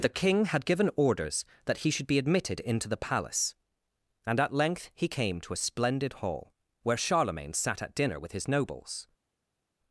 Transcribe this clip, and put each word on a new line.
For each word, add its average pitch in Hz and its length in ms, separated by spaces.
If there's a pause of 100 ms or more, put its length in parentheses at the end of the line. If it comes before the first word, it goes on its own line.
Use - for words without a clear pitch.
The - 80
King 190 360
had 160 200
given 180 300
orders 104 500 (200)
that 123 140
he 156 120
should 139 160
be 139 100
admitted 139 420
into 113 300
the 107 80
Palace, - 560 (720)
and 117 140
at 143 120
length 151 440
he 170 120
came 98 340
to - 120
a - 120
splendid 127 480
hall, - 400 (280)
where 117 160
Charlemagne 85 560
sat - 300
at - 100
dinner 90 260
with 78 120
his 98 160
nobles. 131 600 (840)